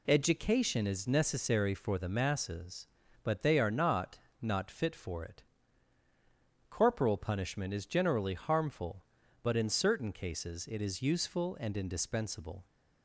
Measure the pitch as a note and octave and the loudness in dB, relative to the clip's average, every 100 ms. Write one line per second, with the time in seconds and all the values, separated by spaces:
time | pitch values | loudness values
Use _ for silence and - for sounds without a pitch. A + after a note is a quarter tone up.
0 | - D3 D3+ D#3+ - B3 A#3 A#2+ G2+ F#2+ | 6 4 6 2 2 2 2 0 0 0
1 | G2 C#3+ D#3+ C3+ - A2 G2+ G2 - F#2+ | 2 2 2 -2 2 2 2 0 -2 -2
2 | F2+ G#2+ C3+ D3 - E2+ F2 - - _ | 0 0 0 0 -4 -8 -10 -14 -16 _
3 | _ - - G#2 D3 D#3 A2 A2+ E3+ G2+ | _ -6 -4 0 4 4 4 2 2 2
4 | - - _ _ A#2 G2 F#2+ - E3 - | -2 -12 _ _ -2 -2 -2 -4 -4 -4
5 | - E2+ E2 - _ _ _ _ _ _ | -8 -8 -8 -14 _ _ _ _ _ _
6 | _ _ _ _ _ _ _ - A#3 A#3 | _ _ _ _ _ _ _ 4 4 4
7 | A#2+ G2+ - G2+ F#2 - F#2+ G2+ - E3+ | 2 2 0 -2 -2 -4 -2 -4 -2 0
8 | F#3 A#2+ G2 F#2 - D#3+ D#3 - E2+ F#2 | 2 2 0 -4 0 0 0 -4 -8 -8
9 | _ _ _ _ A#2+ A2+ A2 - G3 A3 | _ _ _ _ 0 2 2 2 2 2
10 | A2 - F#2 D#2+ F2 E2+ - A2 G2+ F2+ | -2 -4 -6 -6 -8 -8 -8 -4 -4 -2
11 | C3 E3+ - F3 F3 F#3+ A2 G2+ F#2 F2 | 0 0 -2 -4 -4 -4 -4 -4 -4 -4
12 | - A2+ A2 - E2+ F2+ - _ _ _ | -4 -4 -4 -8 -10 -12 -16 _ _ _